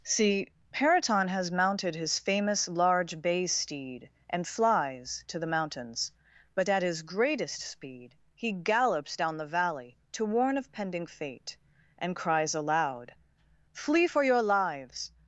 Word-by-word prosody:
See, 200 Hz, -3 st, +3 dB, 0.3 s
Periton 275 Hz, -, +4 dB
has 185 Hz, -1 st, -2 dB
mounted 185 Hz, 0 st, +1 dB
his 160 Hz, -1 st, 0 dB
famous 205 Hz, +1 st, +1 dB
large 175 Hz, -1 st, +2 dB
bay 175 Hz, +2 st, +1 dB
steed, 135 Hz, -7 st, -3 dB, 0.2 s
And 175 Hz, -1 st, -2 dB
flies, 140 Hz, -, +1 dB
to -, -, -6 dB
the 165 Hz, -, -4 dB
mountains, 145 Hz, -7 st, -2 dB, 0.4 s
but 190 Hz, 0 st, +1 dB
at 195 Hz, -1 st, +3 dB
his 170 Hz, -3 st, -2 dB
greatest 210 Hz, -, -1 dB
speed 125 Hz, -2 st, -12 dB, 0.2 s
He 230 Hz, -1 st, -3 dB
gallops 210 Hz, -, +1 dB
down 160 Hz, -1 st, -1 dB
the 155 Hz, 0 st, -7 dB
valley, 150 Hz, -7 st, -2 dB, 0.2 s
to 225 Hz, -, -2 dB
warn 245 Hz, +5 st, +2 dB
of 270 Hz, -, -6 dB
pending 180 Hz, -5 st, -6 dB
fate, 145 Hz, -6 st, -10 dB, 0.4 s
And 175 Hz, +1 st, -4 dB
cries 160 Hz, -2 st, +1 dB
aloud, 150 Hz, -5 st, -1 dB, 0.6 s
"Flee 335 Hz, +4 st, +3 dB
for 295 Hz, -4 st, +2 dB
your 250 Hz, -3 st, +5 dB
lives! 185 Hz, -, -1 dB
175 Hz, 140 wpm, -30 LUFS, 155-205 Hz, 0.6 s, your